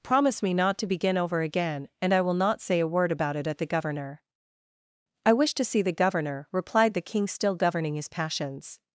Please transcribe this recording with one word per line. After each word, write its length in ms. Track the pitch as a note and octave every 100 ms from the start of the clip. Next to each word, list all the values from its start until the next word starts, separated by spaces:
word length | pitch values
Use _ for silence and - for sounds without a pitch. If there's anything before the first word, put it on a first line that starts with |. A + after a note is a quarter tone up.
Promise 400 | - C4 C#4+ -
me 100 | F#3+
not 240 | F3+ F#3 F#3+
to 80 | F#3+
begin 300 | F#3 F#3+ F#3
over 240 | F3 E3+
again, 460 | D#3+ F3+ E3+ C#3+ C#3 _
and 120 | F#3
I 60 | F#3+
will 140 | F3+
not 260 | F3+ F#3+ G#3+
say 220 | - F3
a 60 | E3
word 240 | F3 F3+
about 260 | D3+ D3 D3
it 100 | D3
at 120 | D3+
the 60 |
governor." 560 | D#3 E3 D#3 C#3+ C#3 D3 _ _ _ _ _ _ _ _ _ _
"I 60 | A3
wish 220 | A#3 D4+
to 100 | -
see 180 | B3 A3+
the 120 | F#3
governor," 560 | E3 F#3 F3 D3+ C#3 D3
replied 420 | F#3 - A3 A3+
the 80 | F#3
king, 260 | - G#3+ G3+
still 280 | - G3+
governing 400 | F3+ F3 E3+ D#3+
his 140 | D3+ -
passions. 720 | - D#3+ - C#3+ C3+ - - _ _